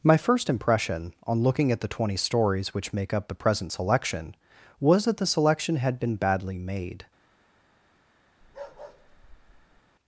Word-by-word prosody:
My 160 0 +8
first 245 +8 +1
impression, 110 - 0
on 115 0 +1
looking 130 +1 +3
at 115 - -1
the 110 - -3
twenty 110 -2 -3
stories 100 -2 +1
which 100 -1 -5
make 100 -1 -5
up 105 -1 -3
the - - -9
present 105 -6 -1
selection, - - -1 0.4
was 175 +9 +5
that 225 -3 +2
the 195 - -2
selection 155 -1 +2
had 130 -1 -1
been 115 -2 -2
badly 95 -1 -1
made. 90 0 -8
115 Hz, 135 wpm, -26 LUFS, 95-150 Hz, 0.4 s, My